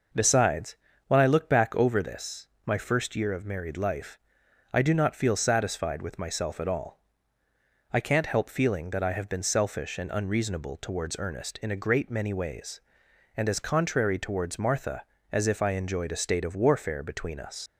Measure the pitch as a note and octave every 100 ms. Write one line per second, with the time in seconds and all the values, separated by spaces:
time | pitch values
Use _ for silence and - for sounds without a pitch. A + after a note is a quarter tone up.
0 | _ - G#2+ C3 A2 D#2 - - _ _
1 | _ C3+ C3 D#3 - B2+ A2+ - B2 A2+
2 | E2 - - - - _ - G#2 - B2
3 | - A2+ G#2 F#2 G2+ G2 E2+ D#2+ G2+ D2+
4 | - - _ _ _ _ _ B2 C3+ D#3+
5 | D3+ - B2+ G#2 - A2+ G2+ - E2 D2+
6 | F2 - E2+ - E2 D2+ E2+ F2 - _
7 | _ _ _ _ _ _ _ _ _ A#2+
8 | - D3 D#3+ A#2 - - C3 F#2 F2 F#2
9 | F#2 F#2 G2 F#2 F2+ A2 G#2 - - -
10 | F2+ G#2 G2 A2 A2 F2 C#2 C#2 - F2+
11 | D#2+ - F#2+ B1+ - - A2 G2 G#2+ B2
12 | - A2+ G#2 F#2+ E2+ A#1+ - - _ _
13 | _ _ _ - G#2+ G2+ - D3+ E3 C3+
14 | G#2+ F#2+ - G2 F2 - A2 C3+ - C2
15 | - _ _ G#2 G#2+ G#2 G#2 F#2+ F#2 F#2
16 | E2+ E2 - F2+ E2+ F#2+ B2+ C#3 - D2
17 | D2 - E2+ C#2+ - - -